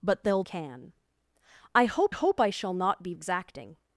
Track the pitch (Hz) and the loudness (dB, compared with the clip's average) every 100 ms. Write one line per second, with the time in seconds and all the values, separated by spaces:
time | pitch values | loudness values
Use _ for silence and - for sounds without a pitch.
0 | 190 190 208 196 185 180 151 127 175 _ | -2 -2 0 0 -2 -10 -12 -14 -20 _
1 | _ _ _ _ _ - - 247 247 - | _ _ _ _ _ -20 0 2 4 2
2 | 392 - 339 392 208 - 196 185 185 - | 0 2 0 2 0 0 -4 0 0 0
3 | 180 160 160 180 - 135 104 - _ | -6 -10 -4 -4 -6 -18 -18 -20 _